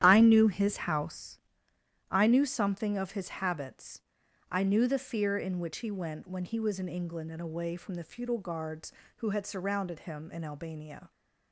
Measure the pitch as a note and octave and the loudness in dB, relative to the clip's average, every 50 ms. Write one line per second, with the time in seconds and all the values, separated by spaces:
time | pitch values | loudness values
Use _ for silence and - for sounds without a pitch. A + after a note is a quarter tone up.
0 | - F3+ G3 A3 A3+ A3+ A3 A3 A3 G#3+ F3 - G3 G3+ - - - - D#3+ D3+ | 10 10 10 10 10 10 10 10 8 6 4 2 0 0 0 -2 -4 -2 -2 -2
1 | D3+ E3 - - - - - _ _ _ _ _ _ _ _ _ _ _ _ _ | -2 -4 -8 -14 -16 -18 -20 _ _ _ _ _ _ _ _ _ _ _ _ _
2 | _ _ - F#3+ G#3+ A3+ A#3+ C4 C#4+ C4 - - G3+ G3+ G3 - A3 G#3 G3+ G3+ | _ _ 2 4 6 6 6 4 4 2 0 0 0 0 0 -2 -2 -2 -2 -2
3 | G3 F3 - G#3 F3+ - - - G3 F#3 F3 D3+ C#3 C3 A2 _ - - - - | -4 -4 -6 -8 -8 -6 -8 -4 -2 -2 -2 -2 -6 -10 -10 _ -18 -18 -18 -20
4 | _ _ _ _ _ _ _ _ _ _ - F#3 G3+ F#3+ G3+ G#3+ A#3+ A#3+ C#4 C4 | _ _ _ _ _ _ _ _ _ _ -2 0 2 2 4 4 4 2 0 -2
5 | - - - G#3+ G#3 G3+ G3+ G3+ C3 F#3+ F3+ F3+ F3 E3 - - - A3 G3+ F#3+ | -4 -4 -4 -2 0 0 -2 -2 -2 -4 -4 -4 -4 -6 -6 -6 -8 -6 -6 -4
6 | F3 D#3+ D#3 D#3+ - - F#3 F#3 F3+ - A#3 A3+ A3 G#3+ G3 F3+ F#3 F#3 - F3+ | -6 -6 -6 -8 -10 -10 -8 -8 -6 -4 -4 -2 -2 -2 -2 -2 -6 -6 -4 -4
7 | F3 E3 E3+ E3 D#3+ D#3+ D#3+ D#3+ E3+ E3 D#3+ E3+ E3+ E3+ E3+ E3+ - - F3+ F3 | -6 -4 -6 -6 -8 -8 -8 -8 -8 -6 -6 -4 -4 -4 -6 -6 -8 -8 -8 -8
8 | D#3 - - - B3 A#3 A#3+ A3 F3+ F3 E3 D#3+ D#3+ D#3 D#3 D#3+ - - - - | -8 -10 -10 -8 -4 -4 -4 -4 -4 -6 -6 -4 -6 -6 -8 -10 -12 -18 -18 -20
9 | - _ _ _ A3+ G#3+ G3 G#3+ G3+ - - F#3+ F3+ G3 G3+ G3+ F#3+ F3 E3+ - | -20 _ _ _ -4 -2 -2 -2 -4 -4 -8 -6 -4 -2 -2 -2 -4 -6 -8 -10
10 | - F3+ D#3 D3 D#3 D#3+ - E3+ E3 D3+ D3 D3 E3 D#3+ D#3+ D3+ D3+ D#3 C#3+ - | -10 -10 -8 -8 -10 -10 -8 -8 -8 -8 -8 -8 -10 -10 -10 -10 -12 -12 -14 -16
11 | - - _ _ _ _ _ _ _ _ | -18 -20 _ _ _ _ _ _ _ _